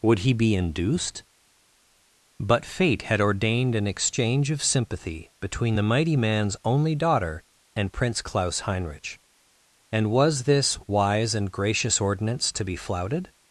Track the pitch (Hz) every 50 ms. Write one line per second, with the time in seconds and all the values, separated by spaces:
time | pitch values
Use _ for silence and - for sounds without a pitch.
0 | - 107 117 98 92 131 123 113 113 110 104 92 90 85 76 - 87 101 151 180
1 | - - - - - _ _ _ _ _ _ _ _ _ _ _ _ _ _ _
2 | _ _ _ _ _ _ _ - - 101 120 117 - - - - 185 170 110 -
3 | - - 110 101 101 104 101 98 113 110 117 120 127 127 113 107 101 101 95 -
4 | - - - - 120 110 123 139 143 139 156 143 - - - 135 117 - 98 -
5 | - 90 82 80 82 - _ _ - 98 - - 120 117 110 104 101 107 113 139
6 | 160 165 156 131 110 110 110 107 104 101 98 - - 110 123 139 151 160 160 143
7 | 160 165 156 117 92 80 78 80 - _ _ _ _ _ _ 110 101 95 - -
8 | 127 120 113 - - - - 104 90 90 - - - - 95 92 90 78 73 -
9 | - - - - _ _ _ _ _ _ _ _ _ _ _ _ _ _ - 110
10 | 110 107 110 127 143 165 156 135 120 143 143 143 135 - - - - - 101 104
11 | 101 101 104 107 113 113 110 107 101 95 - - 98 107 107 - - 117 - -
12 | 107 98 101 98 107 110 120 - - - - - 107 95 90 82 - - 98 87
13 | 90 101 135 180 185 - _ _ _ _